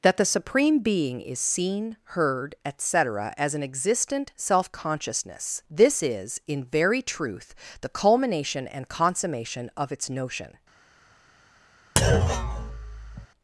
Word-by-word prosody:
That 185 -1 +6
the 210 - +4
Supreme 270 - +4
Being 160 - 0
is 125 - -8
seen, 200 +5 0 0.2
heard, 140 -5 0
et 140 -1 -8
cetera, 110 - +1
as 145 0 0
an 150 - -4
existent 225 - 0
self 185 -2 +2
consciousness, 155 -8 -4
this 230 - +6
is, 100 +4 -4
in 145 -2 -4
very 170 - +2
truth, - - -6 0.3
the - - -7
culmination 200 - +2
and 135 0 -11
consummation 155 -9 -1
of 145 -1 -4
its 145 - -4
notion. 130 -1 -7
155 Hz, 115 wpm, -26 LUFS, 135-205 Hz, 0.3 s, That